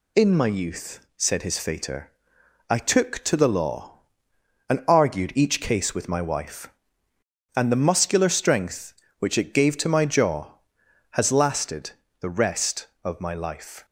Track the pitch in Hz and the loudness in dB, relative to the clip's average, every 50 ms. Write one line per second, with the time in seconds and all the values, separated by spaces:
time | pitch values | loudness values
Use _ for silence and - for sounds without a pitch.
0 | _ _ _ 208 220 202 185 160 127 110 101 95 90 85 85 - - - - - | _ _ _ 4 4 6 4 4 2 2 0 -2 -4 -4 -6 -8 -12 -14 -16 -18
1 | _ _ _ - - - 95 87 - 92 - - - - 80 82 - - 67 69 | _ _ _ -4 -2 -2 -2 -2 -2 -4 -6 -4 -4 -6 -6 -6 -8 -8 -8 -10
2 | - _ _ _ _ _ _ _ _ _ _ _ _ _ - 120 - - - 262 | -10 _ _ _ _ _ _ _ _ _ _ _ _ _ -2 -2 0 2 2 2
3 | 240 - - - _ - - 151 151 127 104 87 80 71 58 62 - - - _ | 2 2 -6 -8 _ -2 2 4 4 4 4 2 0 -2 -4 -8 -12 -18 -20 _
4 | _ _ _ _ _ _ _ _ _ _ _ _ _ - 131 131 - - 170 160 | _ _ _ _ _ _ _ _ _ _ _ _ _ -2 -2 0 2 4 4 4
5 | 151 127 - 95 95 98 - 135 143 143 - - - - 120 98 - - - 90 | 4 2 0 -2 -4 -2 2 0 2 2 0 -6 -2 -2 0 0 0 -2 -4 -6
6 | - - 87 85 87 80 80 78 76 - - - - - _ _ _ _ _ _ | -4 -4 -4 -4 -2 -4 -4 -6 -6 -8 -14 -16 -18 -18 _ _ _ _ _ _
7 | _ _ _ _ _ _ _ _ _ _ _ 127 123 120 120 123 139 160 180 - | _ _ _ _ _ _ _ _ _ _ _ 0 2 2 2 2 2 2 2 2
8 | - - - 185 190 180 - - - 180 143 104 90 90 - - - - _ _ | 0 2 4 2 4 2 0 0 2 2 2 2 -2 -6 -10 -12 -14 -18 _ _
9 | _ _ _ _ 101 98 - 117 92 - - 143 139 147 147 - - 165 160 156 | _ _ _ _ -4 0 0 0 -2 0 2 2 2 2 2 0 -2 0 2 2
10 | 156 147 - 143 120 92 78 73 73 - - _ _ _ _ _ _ _ _ _ | 2 2 2 2 2 2 0 -4 -8 -12 -20 _ _ _ _ _ _ _ _ _
11 | _ _ - - 113 - 131 139 147 143 - - - - 80 76 71 - - _ | _ _ -2 -2 0 2 2 2 2 2 0 -4 -6 -6 -8 -10 -12 -14 -18 _
12 | _ _ _ _ - 92 87 98 117 98 87 - - - - - - _ _ _ | _ _ _ _ -8 -6 0 0 0 0 0 -2 -4 -4 -4 -8 -12 _ _ _
13 | _ 92 85 - 90 85 85 85 82 82 78 - - - - - - _ | _ -6 -6 -6 -6 -8 -6 -6 -6 -8 -8 -10 -14 -18 -18 -20 -20 _